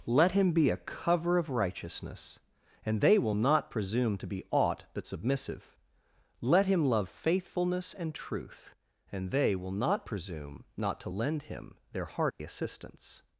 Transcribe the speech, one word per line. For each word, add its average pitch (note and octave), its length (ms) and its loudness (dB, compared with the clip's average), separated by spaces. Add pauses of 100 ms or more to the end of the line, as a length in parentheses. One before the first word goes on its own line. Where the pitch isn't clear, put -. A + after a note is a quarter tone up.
Let D3 260 4
him F#3+ 200 4
be D#3 180 4
a F#2 80 2
cover F3 600 0
of D#3+ 120 0
righteousness, - 880 -4 (440)
and A2 180 0
they G3 180 6
will A2 160 2
not C3+ 360 2
presume G#2+ 480 0
to - 80 -8
be F2+ 240 -6
aught A2 440 0
but - 140 -6
submissive. G2+ 720 -4 (640)
Let F3+ 280 4
him F3+ 180 2
love A2 240 2
faithfulness F3+ 880 -2
and E3 180 -4
truth, - 600 -8 (360)
and F#2+ 200 -4
they B2+ 240 2
will F#2 160 -4
not C3+ 340 0
presume D#2+ 600 -8 (100)
not G2+ 260 -2
to G2+ 80 -6
lend B2 360 -2
him A1 340 -12 (160)
their F2+ 120 -2
hearty - 380 -4
assistance. - 760 -10 (180)